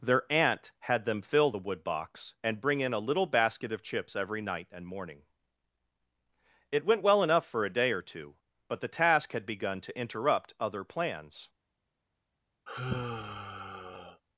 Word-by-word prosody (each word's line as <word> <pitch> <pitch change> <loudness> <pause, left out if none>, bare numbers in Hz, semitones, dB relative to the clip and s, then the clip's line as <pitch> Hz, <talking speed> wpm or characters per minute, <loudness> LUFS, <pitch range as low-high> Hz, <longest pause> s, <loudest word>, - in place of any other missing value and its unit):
Their 125 +2 +3
aunt 160 +1 +4
had 120 -4 0
them 105 - -1
fill 145 +8 +4
the 105 - -5
wood 90 - -7
box - - -6
and 110 -2 -2
bring 145 0 +2
in 130 -2 0
a 105 - 0
little 190 - +1
basket 115 -3 +2
of 110 - -6
chips - - -5
every 110 +2 -3
night 90 -4 -6
and 90 0 -14
morning. 90 -6 -11 1.5
It 145 +1 +1
went 220 -1 +4
well 205 0 +7
enough 165 -3 +4
for 110 -2 -2
a 100 - -4
day 120 +1 +4
or - - -2
two, 75 -3 -14 0.3
but - - -4
the - - -5
task 165 -2 +4
had 115 - -4
begun 95 -4 -4
to - - -11
interrupt 120 -3 0
other - - -4
plans. 75 0 -6
115 Hz, 160 wpm, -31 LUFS, 95-145 Hz, 1.5 s, well